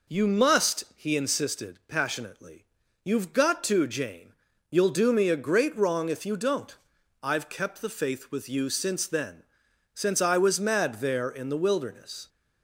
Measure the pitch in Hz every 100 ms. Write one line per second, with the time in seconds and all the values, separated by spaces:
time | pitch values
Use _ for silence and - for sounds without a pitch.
0 | _ 170 208 202 269 311 - - - _
1 | 151 151 135 - 143 - 101 87 _ 156
2 | 131 - 107 92 87 76 _ _ _ _
3 | 180 226 180 240 302 330 - 202 139 117
4 | 123 85 90 _ _ _ _ 160 185 147
5 | 233 226 190 160 127 196 294 302 190 165
6 | 165 151 196 208 240 285 110 - _ _
7 | _ _ 135 151 - - 196 - 220 -
8 | 143 131 - 139 - 135 135 - 190 185
9 | - 156 117 85 _ _ _ _ _ -
10 | 202 190 175 180 190 180 208 220 156 107
11 | 135 127 123 135 131 147 190 196 120 85
12 | - - - _ _ _